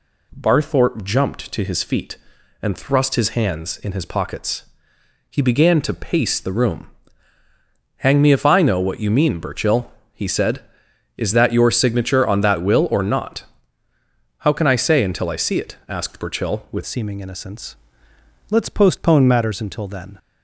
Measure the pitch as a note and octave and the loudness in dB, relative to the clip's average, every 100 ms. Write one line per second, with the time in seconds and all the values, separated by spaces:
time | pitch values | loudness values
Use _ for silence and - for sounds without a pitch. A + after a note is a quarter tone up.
0 | _ _ _ - A2 C3 D3 C#3 B2 - | _ _ _ -4 2 2 2 2 2 0
1 | F#2+ A#2+ C#3+ - - - F#2 F2+ - A#2+ | -2 0 0 -4 -8 -6 -4 -4 -2 -4
2 | - - - _ _ _ G#2+ F#2+ - C3+ | -4 -18 -20 _ _ _ -4 -4 0 0
3 | C3 - G#2 A#2+ G#2+ D#2+ E2 - G#2 F#2 | 0 -2 -2 0 -2 -4 -8 -8 -6 -6
4 | - G#2 F2+ - - - _ _ _ _ | -4 -4 -4 -8 -8 -10 _ _ _ _
5 | _ _ _ - B2 A#2+ E3 E3 - F#2 | _ _ _ 0 0 4 4 4 0 -8
6 | - E3+ A#2 - F#2+ F#2+ A#2+ D#2+ - _ | -4 -2 -2 -4 -4 0 0 -2 -10 _
7 | _ _ _ _ _ _ _ _ _ _ | _ _ _ _ _ _ _ _ _ _
8 | C3+ C#3+ D3 C#3 C#3+ F#3 D3 F#2 F#2 - | 2 4 6 6 4 4 4 2 0 -2
9 | G#2 A#2 D#3+ E2+ D#2 D2 G#2+ A#2 B2 _ | 0 2 2 -2 -8 -4 0 0 -2 _
10 | _ _ G2 - G2+ C3+ - _ _ _ | _ _ -6 -2 -2 -2 -12 _ _ _
11 | _ - G2+ A2+ A#2+ A#2 A#2+ - B2 A#2 | _ -6 0 2 2 4 2 2 0 0
12 | A#2 C3 B2 G2+ G#2 F2+ F#2 A#2 F3 G#2+ | 0 0 2 2 2 0 2 2 2 0
13 | F#2+ C3 - - - _ _ _ _ _ | 0 -2 -4 -14 -18 _ _ _ _ _
14 | _ _ _ _ D3+ D3 D3 B2+ - D#3 | _ _ _ _ -2 2 0 2 2 2
15 | G2 F2 E2+ D#2 - F#3 - - - F#2 | 2 -2 -6 -4 -4 -4 -6 -16 -10 -8
16 | - - F2 - F2 G#2+ - G2 - B2+ | -8 -8 -8 -4 -4 -4 -6 -8 -6 -6
17 | G#2+ G2+ F#2+ F#2 F#2 G#2 - - _ _ | -6 -8 -10 -12 -12 -14 -14 -18 _ _
18 | _ _ _ _ _ A3 - - G3 - | _ _ _ _ _ -2 -2 4 4 4
19 | - D#3 C3 B2 A2 G2+ G#2 - G2 G2 | 2 4 6 4 0 -4 -8 -8 -8 -10
20 | F#2+ G2+ _ _ | -12 -18 _ _